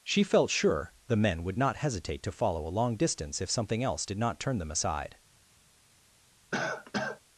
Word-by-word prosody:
She 205 - +4
felt 190 - +5
sure - - +2
the 115 - +1
men 105 -6 +2
would 95 +5 -4
not 135 0 +3
hesitate 135 - -3
to - - -4
follow 80 -2 -1
a 80 - -6
long 115 0 +1
distance 80 - 0
if 95 - -3
something 115 0 0
else 135 - -1
did 100 - -6
not 115 +2 -1
turn 135 -5 -1
them 80 -4 -7
aside. 75 - -1
110 Hz, 170 wpm, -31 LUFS, 85-130 Hz, -, felt